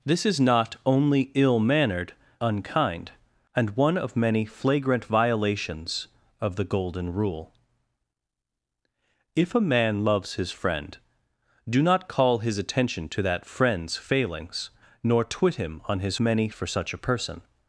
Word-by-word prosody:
This 165 Hz, +7 st, +1 dB
is 205 Hz, -8 st, +2 dB
not 120 Hz, -3 st, +4 dB
only 135 Hz, 0 st, +3 dB
ill 135 Hz, -4 st, +5 dB
mannered, 110 Hz, -, +2 dB, 0.3 s
unkind, 105 Hz, -4 st, -1 dB, 0.4 s
and 110 Hz, -3 st, 0 dB
one 150 Hz, +6 st, +4 dB
of 185 Hz, -, -5 dB
many 110 Hz, -2 st, +2 dB
flagrant 130 Hz, +1 st, 0 dB
violations 105 Hz, -7 st, 0 dB, 0.3 s
of 105 Hz, -4 st, -3 dB
the 100 Hz, -, -1 dB
Golden 90 Hz, -2 st, -4 dB
Rule. 95 Hz, -5 st, -4 dB, 1.8 s
If 175 Hz, +6 st, +1 dB
a 240 Hz, -, +5 dB
man 115 Hz, -, +2 dB
loves 105 Hz, -3 st, 0 dB
his 90 Hz, -2 st, -3 dB
friend, -, -, -4 dB, 0.7 s
do 125 Hz, +5 st, +3 dB
not 185 Hz, +2 st, +3 dB
call 125 Hz, -3 st, +3 dB
his 110 Hz, -2 st, -2 dB
attention 100 Hz, -, -2 dB
to 105 Hz, -, -3 dB
that 90 Hz, -2 st, -1 dB
friend's 95 Hz, -11 st, 0 dB
failings, 85 Hz, -, -2 dB, 0.3 s
nor 115 Hz, 0 st, +3 dB
twit 170 Hz, +10 st, 0 dB
him 80 Hz, -3 st, -7 dB
on 100 Hz, -2 st, -2 dB
his 95 Hz, -1 st, -2 dB
many 110 Hz, -2 st, +2 dB
for 105 Hz, -, -8 dB
such -, -, -3 dB
a -, -, -12 dB
person. -, -, -3 dB
115 Hz, 145 wpm, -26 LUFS, 100-130 Hz, 1.8 s, ill